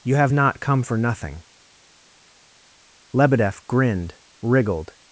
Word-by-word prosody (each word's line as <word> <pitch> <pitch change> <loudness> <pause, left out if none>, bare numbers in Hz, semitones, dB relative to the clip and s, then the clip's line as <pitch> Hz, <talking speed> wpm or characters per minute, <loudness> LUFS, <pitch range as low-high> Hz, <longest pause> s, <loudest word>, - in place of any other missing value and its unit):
You 130 +2 +1
have 140 -1 +3
not 140 -1 +2
come 135 -2 0
for 120 -2 -4
nothing..." 95 -10 -4 1.7
Lebedeff 125 -7 +2
grinned 115 -9 -1 0.3
wriggled. 105 -9 0
120 Hz, 105 wpm, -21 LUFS, 100-135 Hz, 1.7 s, have